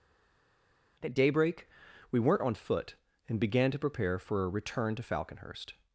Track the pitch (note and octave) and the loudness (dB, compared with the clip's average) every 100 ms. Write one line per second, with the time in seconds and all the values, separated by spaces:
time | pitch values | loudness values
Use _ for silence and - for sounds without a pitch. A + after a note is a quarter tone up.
0 | _ _ _ _ _ _ _ _ _ _ | _ _ _ _ _ _ _ _ _ _
1 | D#3 B2+ C#3 D3 D#3+ E3+ - - - - | -4 4 4 4 2 0 -16 -20 -20 -20
2 | - B2 A#2 G3 C3 A2 - F#2 - - | -2 2 4 4 0 -4 -2 -2 -2 -16
3 | _ _ - A2+ G#2+ B2 C3 C3+ G#2 - | _ _ -6 -2 2 2 2 0 -4 -2
4 | F#2 F2+ - G#2 F#2 G2+ - - A2 A2 | -2 -2 -2 -2 0 -2 -6 -4 -2 -4
5 | - D#2+ D#2+ - - - - - _ | -4 -4 -4 -12 -14 -14 -14 -18 _